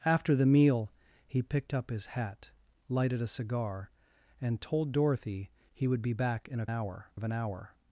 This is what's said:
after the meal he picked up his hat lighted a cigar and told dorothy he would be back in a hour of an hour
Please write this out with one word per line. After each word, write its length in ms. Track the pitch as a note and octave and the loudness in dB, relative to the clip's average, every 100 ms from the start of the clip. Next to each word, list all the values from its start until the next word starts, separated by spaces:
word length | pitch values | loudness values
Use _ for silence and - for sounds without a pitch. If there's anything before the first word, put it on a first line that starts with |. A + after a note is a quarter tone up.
after 320 | E3 E3 - | 2 2 4
the 100 | C3+ | 4
meal 460 | C3+ C#3+ D3 A#2+ G#2+ _ _ _ _ | 6 8 8 4 -2 _ _ _ _
he 140 | B2+ | -4
picked 320 | B2 C#3+ - | -2 -4 -2
up 160 | C3+ - | -6 -4
his 180 | A2+ - | -8 -6
hat 420 | B2 G#2+ F#2+ - _ _ _ - | -6 -6 -8 -20 _ _ _ -4
lighted 320 | B2+ B2+ B2 | 0 0 0
a 60 | A#2 | -4
cigar 640 | - A2 A#2+ A2 F#2+ F#2+ _ _ _ _ - | -6 -4 -2 -2 -6 -10 _ _ _ _ -6
and 200 | A#2+ A2+ | -4 -4
told 320 | - D#3 D#3 | -2 -2 0
dorothy 580 | D3 D3 C3 A2+ F#2+ G2 _ _ | 2 2 0 -4 -8 -10 _ _
he 140 | - C3 | -2 0
would 140 | B2+ | 0
be 120 | A#2 | -2
back 340 | A2+ B2+ A2+ - | -2 -2 -2 -6
in 120 | A#2+ | -6
a 60 | A2 | -4
hour 420 | A#2 G#2 F#2 - | -4 -4 -8 -14
of 100 | - | -8
an 80 | A2 | -4
hour 420 | A2+ A2+ F#2 G2+ _ _ | -2 -4 -6 -12 _ _